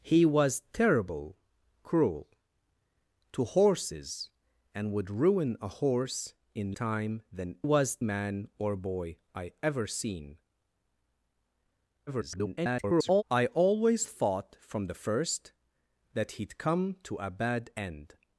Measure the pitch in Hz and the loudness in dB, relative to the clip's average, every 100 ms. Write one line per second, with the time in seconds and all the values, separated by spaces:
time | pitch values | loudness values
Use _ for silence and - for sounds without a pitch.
0 | - 165 165 147 143 - _ - 226 135 | 4 6 6 6 4 0 _ 0 4 4
1 | 92 78 76 - _ _ _ _ - 170 | 0 -6 -8 -14 _ _ _ _ 0 4
2 | 123 76 - _ _ _ _ _ _ _ | 4 2 -12 _ _ _ _ _ _ _
3 | _ _ _ - 117 180 202 175 - 78 | _ _ _ -4 2 6 6 4 -4 -8
4 | 69 - - _ _ _ _ 101 104 101 | -10 -12 -12 _ _ _ _ -4 -2 -2
5 | 95 104 170 202 139 107 101 - 143 123 | -2 2 4 4 0 -2 -8 -2 0 0
6 | 127 - - _ _ 110 101 98 117 110 | -2 -6 -10 _ _ -6 -6 -4 -2 -2
7 | 107 110 _ 92 90 - 147 147 139 - | -2 -6 _ -8 -8 -6 2 2 2 -2
8 | 110 101 101 101 107 _ 104 101 95 92 | -2 -2 -2 -4 -8 _ -4 -2 -4 -4
9 | 85 82 _ 95 87 _ 156 139 104 - | -6 -10 _ -10 -10 _ -2 -2 -4 -4
10 | 117 90 71 73 _ _ _ _ _ _ | -4 -6 -10 -18 _ _ _ _ _ _
11 | _ _ _ _ _ _ _ _ _ _ | _ _ _ _ _ _ _ _ _ _
12 | - 131 104 90 101 92 170 123 202 170 | -8 -8 -6 -6 -6 -2 -2 -2 2 2
13 | - 196 - 123 123 160 185 214 226 226 | 4 2 4 2 2 4 2 4 2 2
14 | - - 110 95 - - - 110 95 85 | -2 0 0 0 -6 -20 -8 -6 -6 -6
15 | - 110 170 - - _ _ _ _ _ | -2 -2 -2 -6 -10 _ _ _ _ _
16 | _ 113 107 - 101 - 156 170 190 185 | _ -4 -4 -4 -10 -4 0 0 0 -4
17 | - 107 98 92 117 120 117 - 98 76 | -8 -8 -8 -4 -2 -2 -6 -8 -8 -10
18 | 76 - _ | -16 -20 _